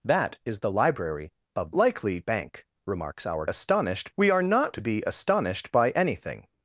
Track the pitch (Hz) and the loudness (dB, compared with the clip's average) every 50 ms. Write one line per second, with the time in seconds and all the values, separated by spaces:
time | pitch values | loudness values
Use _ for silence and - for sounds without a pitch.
0 | _ 113 156 190 127 - - _ _ 120 110 101 - 104 95 104 120 165 147 113 | _ 2 2 2 2 -2 -4 _ _ -8 -6 -2 -2 0 2 4 4 2 2 0
1 | 87 80 78 73 76 78 _ _ _ _ _ - 90 80 85 175 226 254 240 - | -4 -4 -4 -6 -8 -12 _ _ _ _ _ -4 -4 0 2 4 4 4 2 0
2 | - 104 92 90 - - 113 104 71 - - - _ _ _ _ _ 98 98 87 | -2 -2 -2 -2 -2 -2 -2 -2 -2 -6 -14 -20 _ _ _ _ _ -6 -4 -4
3 | 80 73 - - - - 82 78 78 90 - - - - 190 214 147 92 95 - | -4 -8 -8 -8 -6 -4 -4 -2 -2 -4 -4 -6 0 0 2 2 2 0 -2 -4
4 | - - _ - 202 196 190 185 180 185 208 247 294 - - - - 117 110 107 | -6 -8 _ 2 2 4 4 2 2 2 2 2 2 0 -4 -6 -4 -2 -2 0
5 | - - - - - - 196 214 123 90 95 - - - - 120 117 127 - 156 | -2 -2 -4 -2 0 2 2 2 2 -2 -4 -4 -6 2 4 4 4 4 4 2
6 | 185 170 104 - - - 60 52 - _ _ _ | 0 0 -2 -4 -8 -10 -10 -10 -14 _ _ _